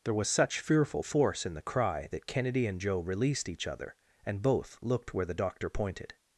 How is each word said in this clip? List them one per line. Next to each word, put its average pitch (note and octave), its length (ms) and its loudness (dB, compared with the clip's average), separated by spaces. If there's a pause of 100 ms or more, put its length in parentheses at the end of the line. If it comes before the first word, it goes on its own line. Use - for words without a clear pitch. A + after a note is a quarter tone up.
There A#2 100 0
was G#2+ 140 2
such - 340 2
fearful D3+ 420 2
force C3+ 440 2
in E2+ 100 -4
the D#2 60 -6
cry E2+ 500 0
that - 160 -6
Kennedy B2+ 400 0
and F#2 140 -4
Joe F#2+ 200 0
released G2+ 480 0
each F2 180 -6
other, C2+ 280 -8 (300)
and G2+ 160 -2
both A#2 400 2
looked A#2+ 320 -2
where F#2 120 0
the E2+ 100 -4
doctor F2+ 340 -2
pointed. - 460 -4 (220)